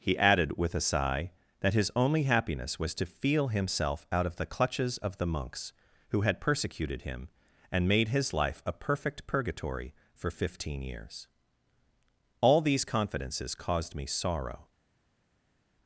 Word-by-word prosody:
He 95 - +1
added, 100 -7 +6
with 85 0 0
a - - -1
sigh, 70 +6 +1 0.3
that 100 +2 +2
his 105 -4 +3
only 140 +6 +4
happiness 115 - +1
was - - -3
to 95 - -1
feel 135 - +1
himself 95 -9 -1
out 90 0 +2
of 85 -1 -5
the - - -3
clutches 125 -1 0
of 100 -3 -6
the 90 - 0
monks, 75 -7 -5 0.4
who 105 - +1
had 100 -3 +2
persecuted 80 - -1
him, 65 0 -9 0.4
and 90 -1 +2
made 105 +3 +5
his 135 +3 +1
life 75 -3 -1
a - - -2
perfect - - -3
purgatory 65 -1 -3 0.2
for - - -4
fifteen 70 -3 -5
years. 65 -2 -10 1.1
All 150 +4 +8
these 140 -4 +3
confidences 105 - -2
caused 85 -1 -3
me 70 -3 -7
sorrow 65 -3 -3
90 Hz, 150 wpm, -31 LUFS, 75-120 Hz, 1.1 s, All